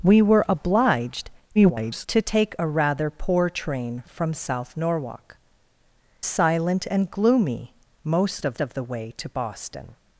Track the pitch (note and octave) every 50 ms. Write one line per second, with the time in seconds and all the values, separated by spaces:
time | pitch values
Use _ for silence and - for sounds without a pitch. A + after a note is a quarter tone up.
0 | - F3+ G#3 A3 G#3+ G3+ A3 G#3+ - - G3 D3+ - F3 F#3+ A3 B3+ A#3+ D3 A#2+
1 | A#2+ B2 B2+ - - - - - _ _ - G#3+ G3+ F3+ B2+ A2+ A2+ A2+ A2+ -
2 | - - - A3+ A3 - - A3 A3 G#3+ - - E3+ D#3 D3 D#3 D3+ D3 D3 C#3
3 | D#3 D3+ - - - - F3+ F3+ F3 F3 - - - - C#3 B2+ A#2+ A#2+ A#2+ B2
4 | - - - - E3+ D#3+ D#3 - - - C3 B2 B2 - - D#3 D#3+ E3 E3+ D#3+
5 | C#3 A#2 A#2 - _ _ - _ _ _ _ _ _ _ _ _ _ _ _ _
6 | _ _ _ _ - - - - F3 D#3+ E3 E3 E3 F3 F#3 F#3+ - - G3 G3
7 | G3 - - G3 G#3 A3+ B3+ C4 G3 C#3+ A#2 A2 A2+ - _ _ _ _ _ _
8 | _ D3+ D#3+ F3 G3 G3 - - - C#3 A#2+ - D#3 B2 - C#3 B2 A#2+ B2+ A#2
9 | A2+ A2+ - - - C3+ _ C3 B2 A2 G2 - - - - - C2 - - _
10 | _ _ _